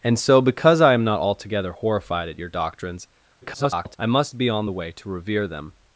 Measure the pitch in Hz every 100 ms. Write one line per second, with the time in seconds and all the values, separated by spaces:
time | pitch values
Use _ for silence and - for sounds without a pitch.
0 | 117 117 - 131 131 - 160 165 156 123
1 | 113 104 92 101 101 104 92 87 110 104
2 | - 85 82 80 87 90 80 - 90 90
3 | - _ _ _ - - 139 87 - -
4 | 113 131 147 123 123 110 104 92 82 -
5 | 98 90 90 104 101 78 76 _ _